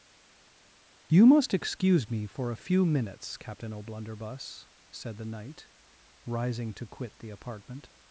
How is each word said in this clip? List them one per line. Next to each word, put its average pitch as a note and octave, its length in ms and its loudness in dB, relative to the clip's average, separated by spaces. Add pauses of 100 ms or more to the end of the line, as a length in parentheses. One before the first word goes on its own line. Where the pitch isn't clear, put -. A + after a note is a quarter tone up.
(1120)
"You F3+ 140 10
must C4+ 300 8
excuse F3 560 2
me G#2+ 160 -2
for A#2+ 240 -6
a A#2 60 -6
few F#3 280 2
minutes, C3 540 -2
Captain A2 360 -10
O'Blunderbuss," A2 920 -10 (240)
said A2+ 260 -10
the A2+ 80 -10
knight, A2 440 -12 (560)
rising A#2 500 -2
to A#2 120 -10
quit - 340 -10
the A2+ 80 -12
apartment. A2+ 640 -12 (200)